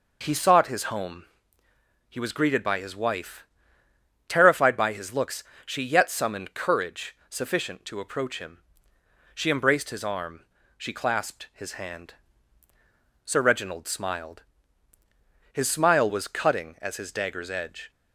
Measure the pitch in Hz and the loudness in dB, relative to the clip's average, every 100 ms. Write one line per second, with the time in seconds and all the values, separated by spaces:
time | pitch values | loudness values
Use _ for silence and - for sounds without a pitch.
0 | _ _ - 147 - 175 147 113 - 110 | _ _ -4 0 6 6 6 -4 -4 -4
1 | 90 87 - _ _ _ _ _ _ _ | -6 -10 -20 _ _ _ _ _ _ _
2 | _ 127 117 - 151 131 101 98 95 95 | _ -8 -6 0 2 2 0 -2 -4 -4
3 | 113 98 - - _ _ _ _ _ _ | -2 -2 -8 -18 _ _ _ _ _ _
4 | _ _ _ 170 180 160 131 117 110 101 | _ _ _ 8 8 8 4 4 -2 -2
5 | 95 127 127 - - - - - 127 160 | -8 -6 -6 -8 -14 -20 -10 -8 2 2
6 | 190 - 117 101 92 - - 147 87 - | 2 -2 -2 -4 -10 -6 0 0 0 -8
7 | - _ _ - 127 180 - 90 - 101 | -14 _ _ -8 -2 -2 -4 -12 -12 -12
8 | 98 143 131 - 82 85 _ _ _ _ | -8 -8 -8 -8 -14 -18 _ _ _ _
9 | _ _ _ - 160 139 131 143 - 110 | _ _ _ -4 -2 4 4 4 0 -6
10 | 107 98 85 82 _ _ _ _ - - | -4 -4 -6 -12 _ _ _ _ -12 -4
11 | 123 113 - - - _ 98 - 92 85 | 0 0 -2 -14 -20 _ -12 -10 -10 -12
12 | 87 - _ _ _ _ _ _ _ _ | -18 -20 _ _ _ _ _ _ _ _
13 | _ _ - 147 123 120 98 85 78 - | _ _ -2 2 4 4 0 -8 -8 -6
14 | 95 87 80 85 _ _ _ _ _ _ | -4 -4 -8 -18 _ _ _ _ _ _
15 | _ _ _ _ _ - 131 156 165 160 | _ _ _ _ _ -4 -2 4 6 6
16 | 110 101 - - 160 113 82 80 98 - | 4 0 -6 0 0 0 -6 -10 -10 -8
17 | 101 - 98 87 87 92 82 - - _ | -8 -6 -6 -6 -6 -6 -8 -12 -20 _
18 | _ | _